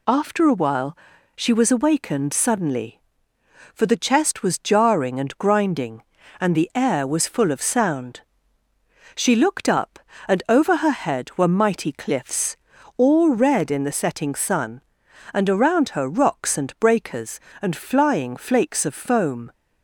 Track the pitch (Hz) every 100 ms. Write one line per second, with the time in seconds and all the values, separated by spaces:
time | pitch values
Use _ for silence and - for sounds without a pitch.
0 | - 269 - - 320 208 147 135 135 -
1 | - _ _ - - 226 226 254 302 311
2 | - 143 143 - - 214 160 123 113 _
3 | _ _ _ _ _ _ - - 220 233
4 | - 269 302 - 190 - - 208 226 196
5 | 127 127 135 - 196 208 202 151 120 110
6 | _ _ - - 185 165 165 247 262 156
7 | 135 160 - - 196 135 - 247 208 139
8 | 123 - _ _ _ _ _ _ _ _
9 | - - - 226 359 - - 156 - -
10 | _ - - 190 - 233 320 339 - 254
11 | 175 131 - - 175 185 214 175 160 -
12 | - 135 - - - - _ _ - -
13 | 254 311 339 220 262 254 151 143 139 -
14 | 185 - 143 139 - 180 113 120 _ _
15 | _ - - 202 202 196 277 359 277 151
16 | 131 190 277 - - - 135 - 226 226
17 | - 123 113 - - - 202 160 - 262
18 | 294 202 123 123 - 254 - - 160 -
19 | - 240 165 120 117 _ _ _